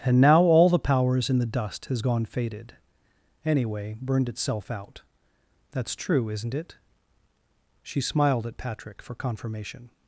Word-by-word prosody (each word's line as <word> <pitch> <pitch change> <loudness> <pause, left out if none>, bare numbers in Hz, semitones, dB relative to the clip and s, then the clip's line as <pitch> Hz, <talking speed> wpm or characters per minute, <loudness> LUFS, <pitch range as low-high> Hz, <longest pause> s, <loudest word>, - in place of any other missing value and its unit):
And 125 -1 +4
now 150 +5 +9
all 170 0 +8
the 175 -1 +3
powers 130 -2 +1
in 130 - +3
the 125 - +1
dust 110 -2 -5
has 125 -4 -3
gone 115 -1 0
faded, 115 0 -6 0.7
anyway, 110 -8 -1
burned 130 -1 0
itself 110 -1 -4
out. 100 -3 -10 0.7
That's 125 -3 -4
true, 135 - 0
isn't 110 +3 -6
it?" 155 +5 -6 1.1
She 140 - -4
smiled 135 -4 +1
at 115 - -11
Patrick 110 -4 -10
for 120 - -12
confirmation. 115 -1 -7
125 Hz, 150 wpm, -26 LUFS, 110-135 Hz, 1.1 s, now